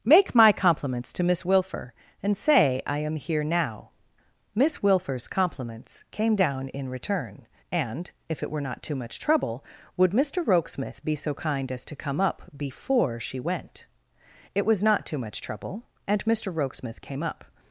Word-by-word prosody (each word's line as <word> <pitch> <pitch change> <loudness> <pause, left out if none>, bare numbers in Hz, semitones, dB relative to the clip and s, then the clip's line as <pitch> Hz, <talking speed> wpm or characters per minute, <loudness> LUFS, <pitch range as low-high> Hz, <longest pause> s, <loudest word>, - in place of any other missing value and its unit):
'Make 325 - +7
my 225 -3 +10
compliments 145 -11 0
to 180 - 0
Miss 180 0 +2
Wilfer, 185 -8 +1 0.3
and 205 +1 +2
say 145 - +5
I 145 +1 -1
am 150 +1 -2
here 155 0 -2
now.' 150 -9 -2 0.6
Miss 285 +8 +3
Wilfer's 180 -11 +2
compliments 130 -11 -3
came 220 +1 +1
down 140 -9 0
in 135 -1 -6
return, 130 - -4 0.3
and, 160 -1 -2 0.2
if 160 - -4
it - - -3
were 150 0 -3
not 135 -3 -6
too 150 - -4
much 120 -3 -4
trouble, 270 - +1 0.3
would 185 -1 +4
Mister 280 - +2
Rokesmith 170 - 0
be 155 - +1
so 150 0 +1
kind 135 -4 -3
as 125 -1 -4
to 150 - -5
come 140 0 -4
up 195 - +1 0.2
before 140 - -1
she 130 +3 -5
went? 170 +3 -5 0.7
It 200 - +1
was 220 -3 +3
not 215 0 +3
too 150 - -2
much 110 -4 -3
trouble, 195 - -7 0.2
and 205 +2 0
Mister 225 -2 +2
Rokesmith 135 -8 -4
came 140 +1 -7
up. 165 - -5
155 Hz, 175 wpm, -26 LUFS, 135-200 Hz, 0.7 s, my